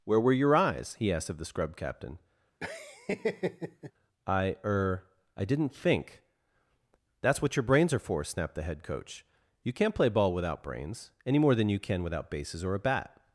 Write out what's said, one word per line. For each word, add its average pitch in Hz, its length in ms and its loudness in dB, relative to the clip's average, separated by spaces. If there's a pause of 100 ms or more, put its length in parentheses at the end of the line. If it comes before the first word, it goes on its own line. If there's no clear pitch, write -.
Where 107 160 4
were 127 140 6
your 143 220 6
eyes?" 117 400 0
he 104 160 0
asked, 80 180 -2
of 82 80 -6
the 78 80 -8
scrub 80 300 -4
captain. 64 440 -10 (2000)
"I 95 380 0
er 95 420 0 (300)
I 101 80 -2
didn't 139 260 0
think" - 520 -2 (1000)
"That's 131 200 2
what - 140 -2
your 139 60 2
brains 143 320 4
are 113 40 0
for," 78 260 -2
snapped - 300 -6
the 78 80 -6
head 78 220 -6
coach. - 420 -10 (360)
"You 123 100 -4
can't 214 220 0
play 143 140 2
ball 101 260 2
without 87 300 -4
brains, 71 480 -10 (140)
any 135 120 2
more 147 160 6
than 110 140 2
you 101 120 0
can 90 240 -2
without 82 260 -6
bases 82 340 -8
or 92 100 -2
a 98 60 -4
bat. 131 400 -4 (140)